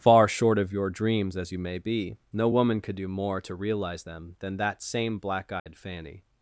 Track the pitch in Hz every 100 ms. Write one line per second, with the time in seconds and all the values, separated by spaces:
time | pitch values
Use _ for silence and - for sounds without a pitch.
0 | 120 117 107 - 117 104 95 101 98 92
1 | 110 113 98 92 90 92 90 90 107 113
2 | 95 110 _ 104 117 120 123 110 - 98
3 | 95 95 101 95 - 92 104 107 92 87
4 | - 82 85 87 98 98 104 98 - 120
5 | 113 104 98 95 - 92 82 78 98 87
6 | 76 92 _ _